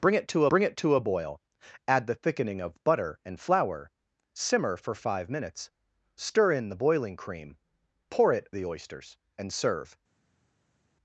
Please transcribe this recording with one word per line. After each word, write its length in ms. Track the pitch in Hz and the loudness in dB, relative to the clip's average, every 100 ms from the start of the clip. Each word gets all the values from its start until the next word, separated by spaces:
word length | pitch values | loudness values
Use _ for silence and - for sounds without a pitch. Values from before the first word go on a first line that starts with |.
Bring 140 | 185 | 4
it 120 | 208 - | 2 0
to 180 | 170 147 | 2 4
bring 140 | 180 | 4
it 120 | 202 - | 2 0
to 180 | 160 139 | 2 2
a 40 | |
boil, 400 | 107 92 78 73 _ _ - - - | 2 -2 -4 -10 _ _ -20 -10 2
add 220 | 131 117 | 2 2
the 80 | 113 | -2
thickening 440 | 170 - 110 98 | -2 -2 -4 -4
of 220 | 87 - | -8 -2
butter 380 | - 156 85 - | 0 2 -2 -8
and 140 | 92 92 | -12 -10
flour, 540 | - 190 120 78 71 _ _ _ _ | 0 2 2 -4 -12 _ _ _ _
simmer 420 | - - 240 123 87 | -10 0 0 0 -4
for 200 | - 107 | -6 -4
five 340 | 120 98 87 | -4 -4 -4
minutes, 400 | 147 87 - - _ _ _ _ - | -8 -8 -12 -18 _ _ _ _ -14
stir 340 | - 220 202 | -2 2 4
in 200 | 143 107 | 2 -2
the 120 | 95 | -2
boiling 340 | 139 160 110 90 | 0 0 -2 -8
cream, 400 | - 85 73 71 _ _ _ _ _ | -12 -12 -14 -20 _ _ _ _ _
pour 220 | - 214 | 2 4
it 160 | 113 - | 2 -2
the 140 | 98 | -6
oysters, 540 | 87 78 - 67 - - _ - | -6 -8 -12 -16 -18 -20 _ -12
and 160 | 98 | -10
serve. 460 | - 127 85 - _ _ _ _ _ _ _ _ _ _ _ | -2 -2 -2 -8 _ _ _ _ _ _ _ _ _ _ _